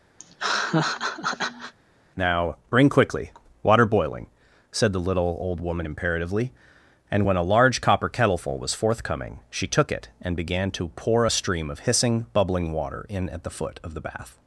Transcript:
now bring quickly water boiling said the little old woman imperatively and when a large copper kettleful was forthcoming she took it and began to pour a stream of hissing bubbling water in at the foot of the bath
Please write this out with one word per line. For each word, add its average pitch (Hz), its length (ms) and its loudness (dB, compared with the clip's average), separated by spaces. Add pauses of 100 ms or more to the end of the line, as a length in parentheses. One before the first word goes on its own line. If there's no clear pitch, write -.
(2250)
now 87 400 0 (140)
bring 135 200 6
quickly 104 420 2 (300)
water 110 240 6
boiling 76 420 0 (420)
said 110 220 0
the 95 80 -2
little 87 380 0
old 90 220 -4
woman 85 260 -4
imperatively 87 680 -4 (580)
and 101 160 2
when 98 120 2
a 87 80 0
large 113 380 4
copper 98 260 2
kettleful 85 520 0
was 64 160 -6
forthcoming 71 640 -2 (100)
she - 160 -6
took - 260 0
it - 180 -8 (120)
and 87 140 -2
began 87 360 -2
to 87 180 -6
pour 117 360 0
a 113 60 2
stream 82 400 -2
of 73 100 -10
hissing 117 540 0
bubbling 90 380 2
water 78 360 -6
in 92 220 -4
at 85 140 -10
the - 60 -6
foot - 320 -8
of 80 120 -12
the 78 80 -8
bath - 340 -12 (100)